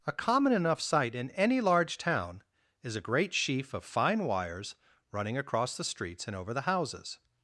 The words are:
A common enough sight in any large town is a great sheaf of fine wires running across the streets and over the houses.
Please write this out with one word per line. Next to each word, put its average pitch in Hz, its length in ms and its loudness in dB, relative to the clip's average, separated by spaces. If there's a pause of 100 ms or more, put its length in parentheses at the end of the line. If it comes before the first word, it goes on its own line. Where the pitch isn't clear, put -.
A 151 40 -2
common 262 400 2
enough 170 300 2
sight 131 320 2
in 123 180 -4
any 247 300 2
large 175 380 4
town 95 420 -2 (400)
is 117 140 -6
a 107 60 -2
great 156 340 0
sheaf 135 400 -2
of 98 100 -6
fine 185 400 2
wires 92 520 -4 (360)
running 104 260 -2
across 123 380 -2
the 175 80 -8
streets - 420 -8
and 101 100 -6
over 95 180 -6
the 135 80 -4
houses. 143 580 -4 (240)